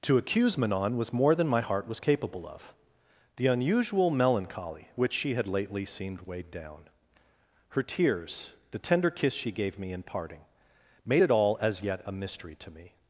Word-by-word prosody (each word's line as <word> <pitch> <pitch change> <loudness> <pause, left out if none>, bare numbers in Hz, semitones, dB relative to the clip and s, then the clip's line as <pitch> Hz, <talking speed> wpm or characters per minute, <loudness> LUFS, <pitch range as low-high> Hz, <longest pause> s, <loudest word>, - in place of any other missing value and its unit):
To 135 -3 +5
accuse 225 - +2
Manon 105 -1 0
was 115 0 -3
more 140 +6 +5
than 170 -1 +2
my 115 -4 +3
heart 100 -3 -3
was 115 -1 -5
capable 145 -1 -1
of. - - -16 0.6
The 125 - -2
unusual 185 - +3
melancholy 95 - 0
which 125 0 +1
she 130 0 0
had 120 -4 -1
lately 100 +1 -3
seemed 95 -2 -8
weighed 90 -1 -11
down, 80 -2 -14 0.8
her - - -1
tears, 85 -2 -1 0.2
the - - -7
tender 175 0 +3
kiss 140 -4 0
she 115 - -3
gave 100 -1 -4
me 95 -1 -7
in 90 0 -8
parting, - - -9 0.6
made - - +6
it - - +6
all 105 0 +4
as 105 -3 0
yet 100 -2 -3
a 100 - -7
mystery 95 -4 -9
to 95 +3 -15
me. 85 +2 -21
105 Hz, 185 wpm, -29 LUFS, 95-130 Hz, 0.8 s, made